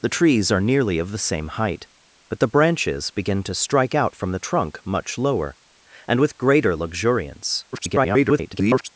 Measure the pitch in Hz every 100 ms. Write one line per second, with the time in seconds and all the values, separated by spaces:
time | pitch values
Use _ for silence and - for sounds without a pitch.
0 | 113 - 170 120 95 98 104 135 113 82
1 | 90 104 - 82 78 - 110 82 - _
2 | _ _ _ - 127 143 160 170 - 71
3 | - - 95 98 95 92 - 139 131 151
4 | 120 - 92 92 - 175 82 - - 95
5 | - - 135 117 71 - _ _ _ -
6 | - 120 143 - 127 147 110 80 85 85
7 | 110 123 73 - - - - - - -
8 | 135 202 - 147 - - 139 240 -